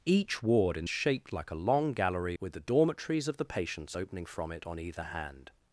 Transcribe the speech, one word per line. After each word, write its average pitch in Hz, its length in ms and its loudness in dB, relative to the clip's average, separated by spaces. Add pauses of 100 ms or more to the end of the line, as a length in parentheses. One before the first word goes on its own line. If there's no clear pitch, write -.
Each 190 360 4
ward 104 360 6
in 80 120 -6
shaped - 440 0
like 82 160 -6
a 82 60 -6
long 131 380 2
gallery 90 480 0
with 90 140 -6
the 87 60 -10
dormitories 156 680 2
of 151 80 -4
the 151 80 -4
patients 82 520 -4
opening 92 300 -6
from 82 260 -6
it 82 140 -10
on 85 140 -6
either 82 240 -6
hand. 73 480 -8 (220)